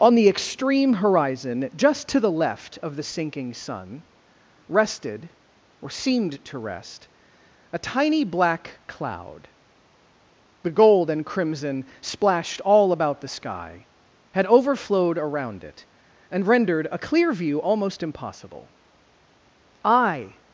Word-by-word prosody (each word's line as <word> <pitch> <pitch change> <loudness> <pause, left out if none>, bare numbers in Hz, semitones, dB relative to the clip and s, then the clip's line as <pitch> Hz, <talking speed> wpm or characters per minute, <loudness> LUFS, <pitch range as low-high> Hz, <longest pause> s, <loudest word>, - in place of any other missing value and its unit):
On 230 +2 +8
the 225 -3 +7
extreme 270 +6 +2
horizon, 135 - 0
just 290 +1 +2
to 275 - +3
the 220 -6 +2
left 160 -1 -4
of 160 -3 -8
the 155 - -7
sinking 145 -7 -7
sun, 95 -5 -12 0.7
rested, 190 - -1 0.5
or - - -13
seemed 220 - -2
to 140 - -12
rest, 110 -4 -12 0.6
a 170 - -4
tiny 295 - +1
black 170 -4 -1
cloud. - - -11 1.1
The 175 - -3
gold 200 -4 +6
and 155 0 -3
crimson, 150 -7 -4 0.2
splashed 190 -5 -1
all 200 -1 +6
about 155 -5 0
the 140 - -12
sky, - - -11 0.4
had 195 0 +1
overflowed 210 -8 +3
around 140 - -5
it, 75 - -19 0.5
and 190 +2 -3
rendered 180 -10 +3
a 175 - -6
clear 325 - +2
view 150 -4 -3
almost 195 +1 -1
impossible. 155 -4 -11 1.1
"I 205 - +2
175 Hz, 125 wpm, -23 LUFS, 150-220 Hz, 1.1 s, On